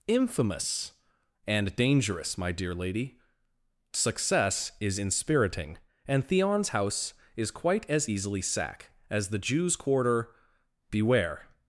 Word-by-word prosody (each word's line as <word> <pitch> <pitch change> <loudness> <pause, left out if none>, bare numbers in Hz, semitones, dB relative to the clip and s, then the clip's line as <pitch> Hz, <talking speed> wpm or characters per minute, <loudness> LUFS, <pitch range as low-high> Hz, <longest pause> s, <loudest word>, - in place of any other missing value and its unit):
'Infamous!' 230 - +1 0.5
'And 105 -2 +1
dangerous, 125 -6 +2
my 90 -2 -2
dear 90 0 -4
lady. 110 +9 -5 0.7
Success - - +2
is 100 -1 -1
inspiriting.... 95 - +1 0.3
and 135 -1 +2
Theon's 195 +2 +3
house 100 -1 -1 0.2
is 110 -1 -2
quite 180 +1 0
as 150 -6 +2
easily 100 -2 -2
sack, 95 +1 -3 0.2
as 105 -2 -1
the 110 -1 -3
Jews' 165 - +1
quarter.... 120 -4 +1 0.6
Beware. 110 +2 +2
110 Hz, 115 wpm, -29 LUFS, 100-140 Hz, 0.7 s, Theon's